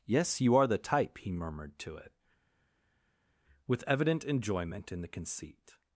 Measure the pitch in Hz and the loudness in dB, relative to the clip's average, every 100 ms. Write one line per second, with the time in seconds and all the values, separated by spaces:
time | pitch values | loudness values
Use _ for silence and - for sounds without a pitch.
0 | - 123 175 - 127 127 135 101 - 147 | 2 2 2 2 6 6 6 2 0 0
1 | - - 101 87 82 76 76 73 - 78 | 0 -6 -6 -4 -6 -8 -12 -12 -12 -12
2 | - _ _ _ _ _ _ _ _ _ | -16 _ _ _ _ _ _ _ _ _
3 | _ _ _ _ _ _ - 123 - 139 | _ _ _ _ _ _ -2 -2 2 2
4 | 156 160 143 139 104 92 85 80 - 90 | 4 2 0 -2 0 0 -2 -6 -8 -8
5 | 85 - 82 - 78 - - - _ | -8 -8 -8 -10 -12 -18 -20 -20 _